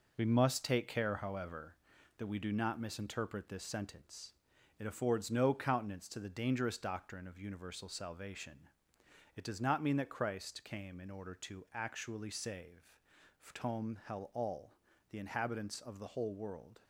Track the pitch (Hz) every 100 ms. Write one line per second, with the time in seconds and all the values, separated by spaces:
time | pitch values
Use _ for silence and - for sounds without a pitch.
0 | _ - 113 120 131 - - 123 - 120
1 | 107 101 98 98 87 82 78 - _ -
2 | - - 107 104 107 104 113 113 113 -
3 | 101 - 110 104 - 95 - 110 98 -
4 | - - - _ _ _ _ _ 107 -
5 | 123 113 104 120 131 135 - 123 107 92
6 | - 117 101 92 120 127 120 - 104 92
7 | - 92 92 87 101 92 90 - 95 -
8 | 92 85 98 92 - 69 82 _ _ _
9 | - - - - 113 98 127 151 151 139
10 | 131 - 113 95 - - - 107 95 90
11 | 95 98 92 90 - 95 - 117 113 -
12 | - 110 107 - 113 92 82 85 - -
13 | _ - - _ - - 120 113 110 107
14 | - 104 98 120 113 78 - _ _ _
15 | _ 107 98 120 120 113 104 - - 98
16 | 101 - 110 98 107 87 67 113